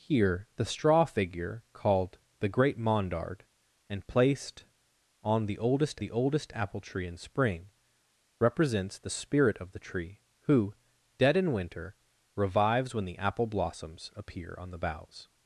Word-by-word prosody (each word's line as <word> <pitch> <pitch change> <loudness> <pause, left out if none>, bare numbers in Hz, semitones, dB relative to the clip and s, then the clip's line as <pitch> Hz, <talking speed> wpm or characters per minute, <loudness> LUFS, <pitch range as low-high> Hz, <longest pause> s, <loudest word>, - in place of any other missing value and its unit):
Here 100 - +2
the 120 - -1
straw 155 +9 +5
figure, 95 - -4
called 95 -4 +1 0.2
"the 105 - 0
great 130 +7 +3
mondard" 105 -7 -2 0.4
and 100 -2 -8
placed 130 +2 +2 0.6
on 110 0 +1
the 105 -1 -5
oldest 135 +4 +1
the 105 -2 -7
oldest 135 +6 0
apple 100 0 -4
tree 95 -2 -7
in 85 -1 -11
spring, 100 -3 -2 0.7
represents 115 - +2
the 95 - -10
spirit 110 +5 +2
of 90 0 -12
the - - -13
tree, 95 +4 -9 0.2
who, 115 -9 +3 0.4
dead 135 +6 +6
in 185 -5 +3
winter, 90 -5 -6 0.4
revives 105 +6 +2
when 110 -4 -3
the 90 -1 -9
apple 100 +4 -1
blossoms 90 -4 -5
appear 95 -4 -12
on 90 +1 -12
the 90 - -12
boughs. 80 -2 -8
105 Hz, 150 wpm, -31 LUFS, 95-125 Hz, 0.7 s, dead